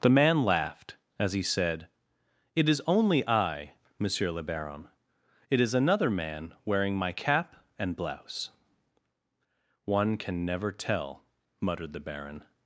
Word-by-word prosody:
The 125 - +7
man 145 +3 +7
laughed, - - 0 0.2
as 100 -2 +1
he 100 -1 0
said: 85 -3 0 0.7
"It 160 -2 +4
is 150 -2 +4
only 180 - +4
I, 95 - +1 0.3
Monsieur 100 -2 0
le 85 0 -5
Baron. 75 -1 -7 0.6
It 130 -2 +5
is 125 0 +2
another 175 - +4
man 80 -4 -4
wearing 100 -1 +1
my 90 -2 -1
cap 145 - +1 0.2
and 90 -4 -3
blouse." - - -6 1.4
"One 105 +2 +2
can 90 -4 -5
never 90 +4 -2
tell," - - -4 0.4
muttered 80 -3 -4
the - - -8
Baron. 75 0 -10
100 Hz, 140 wpm, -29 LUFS, 85-125 Hz, 1.4 s, The